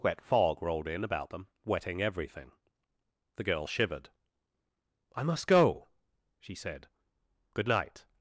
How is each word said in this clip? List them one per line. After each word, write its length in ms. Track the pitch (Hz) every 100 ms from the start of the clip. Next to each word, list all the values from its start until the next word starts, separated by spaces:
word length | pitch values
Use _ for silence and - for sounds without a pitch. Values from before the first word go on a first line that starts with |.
Wet 180 | 98 87
fog 400 | - 120 87 76
rolled 260 | 82 80 78
in 160 | 85
about 300 | 104 78 -
them, 180 | 92 95 _
wetting 380 | 107 92 95 90
everything. 480 | 104 90 73 - 67 _ _ _ _ _ _ _ _ -
The 60 |
girl 240 | 95 82 76
shivered. 420 | - 107 73 - _ _ _ _ _ _ _ _ _ _
"I 80 | -
must 240 | 147 160 -
go," 400 | 185 139 - - _ _ _ _ _
she 160 | -
said; 340 | 92 95 71 - _ _ _ _ _ _
"good 120 | - 107
night." 400 | 110 69 - _ _